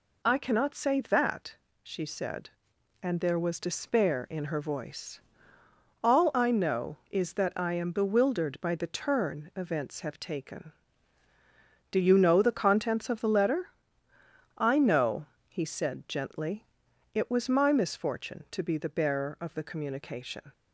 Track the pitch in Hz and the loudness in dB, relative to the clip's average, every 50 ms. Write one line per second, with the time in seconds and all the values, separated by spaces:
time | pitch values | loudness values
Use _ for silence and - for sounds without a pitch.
0 | _ _ _ _ _ 226 254 277 - - 226 214 262 - - - - 285 277 277 | _ _ _ _ _ 0 0 0 0 0 0 0 0 -2 -4 -4 -2 0 0 0
1 | 226 - 196 254 294 - - - _ - - _ _ _ _ _ _ - - - | 0 2 2 2 2 0 -4 -6 _ -16 -20 _ _ _ _ _ _ -14 -8 -8
2 | 156 147 - - 143 117 - - - - _ _ _ _ _ _ _ _ _ _ | -8 -8 -6 -8 -6 -6 -6 -8 -10 -14 _ _ _ _ _ _ _ _ _ _
3 | - 180 175 170 180 175 170 170 170 175 170 - - 175 - - - _ - 233 | -4 -4 -2 0 0 0 0 0 0 -2 -4 -4 -6 -6 -6 -6 -6 _ 2 2
4 | 208 180 143 127 123 _ - 160 147 143 139 151 143 151 147 135 113 - - - | 4 4 2 0 -4 _ -6 -6 -6 -4 -4 -4 -2 -4 -6 -6 -6 -10 -14 -14
5 | - - - - _ _ _ _ _ - - _ _ _ _ _ _ _ _ _ | -14 -14 -18 -18 _ _ _ _ _ -20 -20 _ _ _ _ _ _ _ _ _
6 | - 233 247 302 359 330 - 254 240 247 240 214 185 156 120 117 131 - 151 _ | 2 4 6 6 6 4 2 2 2 2 2 2 2 2 0 -2 -4 -6 -10 _
7 | _ _ - 190 180 - - - 196 175 - - 180 175 175 175 175 175 170 202 | _ _ -2 -2 -2 -2 0 -2 -2 -2 0 -2 -2 -2 -2 -2 -2 -2 0 0
8 | 202 196 202 233 254 277 240 180 160 147 131 - - 175 175 165 175 - - - | -2 2 4 4 4 4 2 0 -2 -4 -4 -4 -4 -4 -2 -2 -4 -6 -6 -6
9 | - - 285 254 196 151 156 147 147 160 _ 190 180 165 165 151 139 - - - | -2 0 0 0 0 -2 -4 -8 -12 -10 _ -8 -4 -2 -2 -4 -4 -6 -10 -8
10 | - 156 - - - - 156 139 131 - - - - 156 _ _ _ _ _ _ | -8 -10 -8 -10 -8 -8 -8 -8 -8 -10 -16 -14 -16 -18 _ _ _ _ _ _
11 | _ _ _ _ _ _ _ _ _ _ _ _ _ _ _ _ _ _ - 190 | _ _ _ _ _ _ _ _ _ _ _ _ _ _ _ _ _ _ 0 2
12 | 180 180 185 196 185 170 165 185 214 240 233 - - 196 202 214 - 233 220 226 | 6 6 8 8 8 8 6 6 6 4 0 2 2 4 4 4 2 0 -2 -2
13 | - - 240 220 - 220 214 202 196 208 277 359 359 - _ _ _ _ _ _ | -2 -4 -6 -2 0 2 2 4 4 2 0 -2 -4 -8 _ _ _ _ _ _
14 | _ _ _ _ _ _ _ _ _ _ _ - 220 226 262 302 285 226 165 139 | _ _ _ _ _ _ _ _ _ _ _ 0 2 2 4 6 6 6 6 6
15 | 123 113 117 151 151 _ _ _ _ _ _ - 165 - - - 165 139 131 131 | 4 2 0 -4 -8 _ _ _ _ _ _ -4 -4 -4 -2 -4 -4 -4 -4 -6
16 | 139 - - 151 135 - - - 156 160 202 220 _ _ _ _ _ _ _ _ | -12 -6 -6 -6 -6 -6 -6 -6 -4 -4 -6 -8 _ _ _ _ _ _ _ _
17 | _ _ _ 220 202 _ 247 240 - - 254 269 285 285 294 262 185 - - - | _ _ _ -4 -2 _ 0 -2 0 2 2 4 4 4 4 2 2 0 -4 -4
18 | - 151 127 135 - - - - - _ - - 170 175 160 151 - 151 _ 170 | -4 -4 -4 -4 -8 -12 -12 -14 -14 _ -6 -6 -2 -2 -2 -2 -4 -4 _ -2
19 | 156 147 139 139 139 143 151 _ 175 160 _ 160 156 - - 160 151 139 135 139 | 0 0 0 -2 -4 -6 -6 _ -12 -8 _ -8 -10 -8 -8 -6 -6 -6 -6 -8
20 | - - 131 123 123 - - - _ 139 _ _ _ _ | -10 -10 -12 -10 -10 -10 -12 -12 _ -20 _ _ _ _